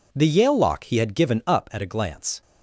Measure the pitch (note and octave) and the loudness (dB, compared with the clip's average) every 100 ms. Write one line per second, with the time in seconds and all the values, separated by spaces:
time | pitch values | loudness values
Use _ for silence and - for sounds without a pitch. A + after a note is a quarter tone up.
0 | _ C3+ D#3 D#3+ B3+ C#4+ G#2+ D2 - A#2 | _ 0 2 4 4 4 0 -2 -2 -2
1 | A2+ G2+ E3 A2+ E3+ D3 - G#2 F#2+ A2 | 0 0 0 0 0 -2 -2 -10 -6 -4
2 | F#2+ C#2+ - - _ _ | -6 -6 -10 -12 _ _